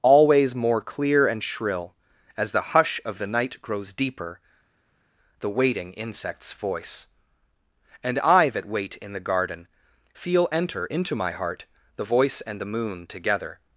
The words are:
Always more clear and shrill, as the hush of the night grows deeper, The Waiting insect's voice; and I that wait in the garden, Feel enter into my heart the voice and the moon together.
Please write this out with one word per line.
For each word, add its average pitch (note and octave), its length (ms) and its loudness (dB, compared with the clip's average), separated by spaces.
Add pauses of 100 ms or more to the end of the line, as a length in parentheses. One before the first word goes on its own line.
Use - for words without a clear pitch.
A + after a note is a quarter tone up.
Always C#3+ 540 8
more A#2 260 0
clear C#3+ 460 2
and G#2+ 160 -2
shrill, F#2 500 -4 (420)
as A2 160 -2
the - 200 0
hush - 340 4
of G2 140 -6
the G2+ 80 -4
night A#2+ 340 -4
grows G2+ 320 -6
deeper, F#2 460 -6 (1000)
The G#2 80 -4
Waiting G#2 440 0
insect's - 600 -8
voice; - 540 -6 (920)
and B2 200 -2
I E3 300 6
that G2+ 140 -4
wait G2+ 340 -4
in G2+ 120 -14
the G2+ 80 -8
garden, F2+ 480 -4 (460)
Feel F3 400 2
enter D#3+ 320 -2
into D#3 320 -4
my F#2 160 -2
heart E2+ 340 -6 (300)
the A2 100 -6
voice B2+ 360 2
and G#2 200 -8
the G2 60 -4
moon G#2 400 -6
together. F2 540 -4 (160)